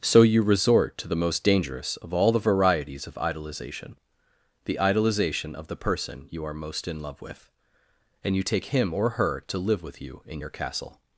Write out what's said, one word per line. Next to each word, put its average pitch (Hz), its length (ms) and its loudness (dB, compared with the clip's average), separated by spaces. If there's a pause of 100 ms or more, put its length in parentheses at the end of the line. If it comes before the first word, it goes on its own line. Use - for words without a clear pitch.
So 117 200 10
you 113 180 6
resort 101 560 2
to - 100 -10
the 80 80 -4
most 85 280 0
dangerous 78 540 0
of - 140 -12
all 87 200 4
the 113 80 0
varieties 92 640 2
of - 80 -12
idolization: 78 840 -8 (680)
the 87 160 -4
idolization 98 720 2
of 78 140 -10
the 85 80 -6
person 80 560 -6
you 80 120 -6
are 76 120 -6
most 78 320 -8
in 78 160 -6
love 71 180 -10
with; - 260 -14 (760)
and 98 120 0
you 95 60 2
take - 320 -2
him 104 220 0
or 104 140 0
her 85 320 -2
to - 180 -6
live 95 240 0
with - 180 -12
you 65 240 -14
in 76 160 -8
your 73 120 -8
castle. - 500 -8 (160)